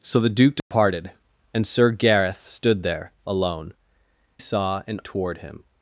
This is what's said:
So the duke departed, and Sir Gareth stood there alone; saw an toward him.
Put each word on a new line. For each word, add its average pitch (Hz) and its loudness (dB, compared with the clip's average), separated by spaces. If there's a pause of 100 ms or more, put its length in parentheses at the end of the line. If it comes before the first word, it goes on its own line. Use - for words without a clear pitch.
So - 0
the 113 2
duke 127 4
departed, 92 -2 (420)
and 113 -2
Sir 120 4
Gareth 104 2
stood 110 0
there 85 -6 (160)
alone; 90 -4 (640)
saw 98 -4
an 107 -8
toward 90 -6
him. - -16 (180)